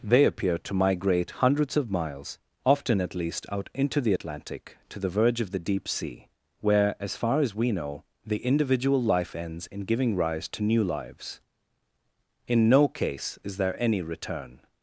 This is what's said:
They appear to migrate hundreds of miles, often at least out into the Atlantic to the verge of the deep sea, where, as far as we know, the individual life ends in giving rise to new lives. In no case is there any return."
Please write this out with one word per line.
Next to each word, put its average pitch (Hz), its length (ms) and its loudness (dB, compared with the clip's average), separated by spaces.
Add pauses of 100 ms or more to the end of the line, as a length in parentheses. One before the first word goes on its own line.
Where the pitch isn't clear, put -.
They 123 220 6
appear 90 320 0
to - 160 -6
migrate 95 680 2
hundreds 143 360 2
of 127 140 -2
miles, 78 480 -4 (260)
often 127 340 2
at 90 140 -2
least 85 380 -4
out 101 240 -6
into 139 260 0
the 113 120 2
Atlantic 78 680 -6 (140)
to - 100 -10
the 92 80 0
verge 113 320 2
of 92 100 -2
the 95 80 -4
deep 98 300 -2
sea, 65 400 -8 (320)
where, 104 400 2
as 101 160 -6
far 123 240 0
as 110 140 -2
we 117 180 0
know, 73 320 -6 (200)
the 107 140 -2
individual 131 640 2
life 90 320 2
ends 85 320 -6
in 101 140 -10
giving 113 340 0
rise 80 340 0
to - 140 -6
new 110 220 4
lives. 69 560 -6 (1040)
In 113 220 4
no 139 180 8
case - 560 -4
is 98 140 -6
there 95 240 -2
any 113 200 2
return." 80 600 -8 (220)